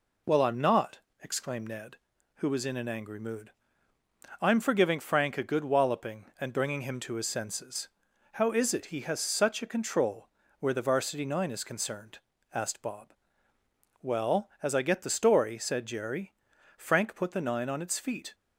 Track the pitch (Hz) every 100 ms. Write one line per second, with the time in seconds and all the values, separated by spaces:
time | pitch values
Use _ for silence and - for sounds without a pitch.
0 | _ _ - 151 127 117 151 220 127 -
1 | _ _ - - - 120 110 110 110 -
2 | _ _ _ _ 156 135 131 127 120 113
3 | 107 107 113 110 107 _ _ _ _ _
4 | _ _ - - 175 226 247 208 175 160
5 | - 156 143 139 127 151 143 139 135 117
6 | 113 110 101 _ 131 123 139 143 131 127
7 | - 113 110 123 107 - 127 - - _
8 | _ _ _ - 226 226 240 - - 151
9 | 120 156 - - 214 - 226 233 220 175
10 | 113 95 - _ _ _ 139 127 123 131
11 | - 147 139 151 180 110 - 117 - 104
12 | 110 - _ _ _ 120 107 - 117 104
13 | - _ _ _ _ _ _ _ _ _
14 | 131 117 113 180 214 _ 147 147 156 180
15 | 135 - 226 196 110 117 - 127 113 113
16 | 110 143 196 _ _ _ _ _ - 165
17 | 214 - 180 190 135 120 123 139 175 -
18 | - 196 - - _